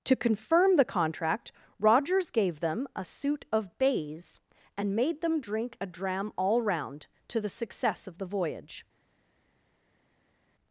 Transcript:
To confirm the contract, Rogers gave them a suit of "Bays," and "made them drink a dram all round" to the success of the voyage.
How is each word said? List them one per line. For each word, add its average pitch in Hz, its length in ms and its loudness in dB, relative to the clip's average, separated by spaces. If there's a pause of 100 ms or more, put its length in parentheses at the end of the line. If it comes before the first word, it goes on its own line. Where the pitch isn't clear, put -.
To 262 100 6
confirm 339 600 2
the 277 80 6
contract, 165 640 -2 (280)
Rogers 285 520 4
gave 180 280 0
them 175 360 -2
a 175 100 -6
suit - 460 0
of 214 260 -2
"Bays," 170 600 -2 (360)
and 202 200 -2
"made 302 260 0
them 320 180 0
drink 220 400 -4
a 202 60 -4
dram 190 520 -4
all 214 260 2
round" 151 420 -2 (220)
to - 120 -4
the 202 100 -4
success - 580 -2
of 170 100 -12
the 190 80 -6
voyage. 165 580 -4 (1900)